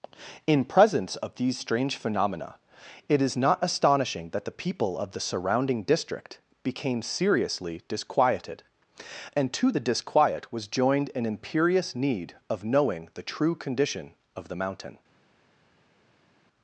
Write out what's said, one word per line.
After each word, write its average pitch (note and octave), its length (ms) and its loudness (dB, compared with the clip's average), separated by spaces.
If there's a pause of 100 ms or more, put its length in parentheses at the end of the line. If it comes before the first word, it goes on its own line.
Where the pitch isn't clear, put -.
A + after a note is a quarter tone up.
(460)
In C#3+ 180 4
presence F3+ 520 4
of - 180 -8
these B2 240 -2
strange B2+ 360 -2
phenomena, G2 600 -2 (500)
it C#3+ 140 4
is C3+ 160 2
not C#3 260 4
astonishing C#3 680 2
that - 140 -4
the - 140 -8
people A2+ 380 -2
of F#2+ 140 -4
the G#2 80 -8
surrounding A2 640 0
district - 580 -2 (240)
became B2 380 -2
seriously F#2+ 840 0
disquieted. A2 760 0 (720)
And C3+ 160 2
to B3+ 200 2
the F#3+ 100 -2
disquiet A#2+ 720 0
was A2 160 -8
joined C#3 460 2
an A#2+ 120 -2
imperious D#3+ 720 0
need A#2+ 400 -2 (120)
of G#2 160 -4
knowing A2 500 0
the F2+ 120 -12
true D#3+ 300 0
condition B2 580 -2 (220)
of F#2 120 -10
the F2+ 80 -8
mountain. F#2 440 -6 (1700)